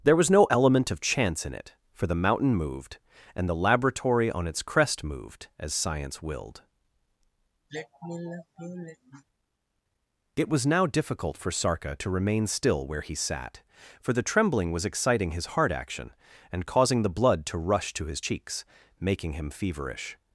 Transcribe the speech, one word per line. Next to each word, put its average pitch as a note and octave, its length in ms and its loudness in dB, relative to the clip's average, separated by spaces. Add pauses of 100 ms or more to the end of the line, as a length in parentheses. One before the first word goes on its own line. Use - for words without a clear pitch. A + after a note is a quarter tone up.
There D3 120 8
was E3+ 160 4
no G3 180 10
element C3 420 6
of D#2+ 100 -4
chance F#2+ 440 0
in C#2 80 -6
it, - 220 -14 (160)
for - 160 -4
the E2 80 0
mountain G#2+ 400 2
moved, C#2 440 -6 (360)
and F#2 140 -2
the E2+ 60 0
laboratory A#2+ 760 2
on E2+ 160 -4
its - 160 -6
crest - 400 0
moved, C2 440 -10 (120)
as D2+ 140 -8
science D2 500 -6
willed. B1+ 380 -10 (3750)
It D#3+ 120 0
was C3+ 160 0
now E3+ 220 4
difficult G#2+ 500 -4
for - 140 -4
Sarka D#2 460 -2
to - 140 -6
remain G#2 360 0
still D#2 400 0
where D2+ 140 -6
he D2+ 140 -8
sat, - 480 -8 (380)
for B2+ 120 -2
the A#2 100 0
trembling C3 480 2
was E2+ 140 -2
exciting G#2 480 0
his E2+ 140 -6
heart C#3 260 0
action, B1+ 380 -10 (420)
and F2+ 120 -6
causing B2+ 380 2
the F2+ 140 -2
blood G#2 300 4
to - 100 -6
rush F2+ 380 0
to E2 100 -6
his D2+ 160 -8
cheeks, - 480 -8 (340)
making F2+ 320 -2
him D2 180 -6
feverish. D2 680 -6 (160)